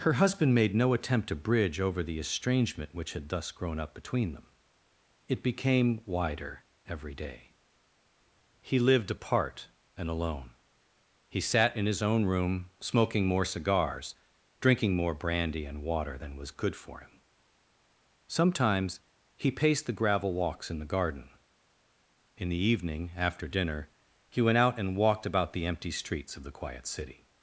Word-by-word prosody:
Her 160 - +4
husband 190 -9 +5
made 110 -4 +5
no 125 +3 +4
attempt 120 -2 0
to - - -2
bridge 95 +1 +1
over 95 -2 0
the 80 -1 -5
estrangement 85 - 0
which 85 -2 -6
had 75 -4 -9
thus - - -4
grown 80 -3 -6
up 75 -1 -7
between 120 -10 -3
them: - - -18 0.8
it - - -2
became 125 -2 +2
wider 90 -5 -4 0.2
every 75 -4 -9
day; - - -11 1.1
he 130 - +2
lived 125 -4 +5
apart - - -2 0.3
and 85 - -5
alone; 80 -7 -4 0.7
he - - -3
sat 120 +2 +4
in 105 -2 -1
his 105 -1 0
own 105 0 +3
room, 90 0 -1
smoking 110 -4 +2
more 95 0 +2
cigars, 85 -4 -1 0.5
drinking 115 -7 +5
more 85 -2 0
brandy 80 -1 -2
and 75 +1 -10
water 75 -4 -3
than 70 +1 -11
was 70 0 -12
good - - 0
for - - -15
him; - - -23 1.1
sometimes 110 - +2 0.3
he 135 - +1
paced 150 +2 +2
the 120 -5 -4
gravel 100 -3 +2
walks 85 -1 -3
in 80 - -5
the 75 +4 -6
garden; 80 -9 -2 1.1
in 90 - -5
the 90 +3 0
evening, 85 -6 0
after 90 0 -2
dinner, 80 -5 -2 0.4
he 125 - -2
went 115 0 +6
out 125 -1 +5
and 95 -2 -2
walked 110 0 +3
about 90 -4 +1
the 85 -2 -3
empty 90 -2 -4
streets - - -5
of - - -14
the - - -13
quiet - - -10
city. - - -7
95 Hz, 160 wpm, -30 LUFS, 80-115 Hz, 1.1 s, went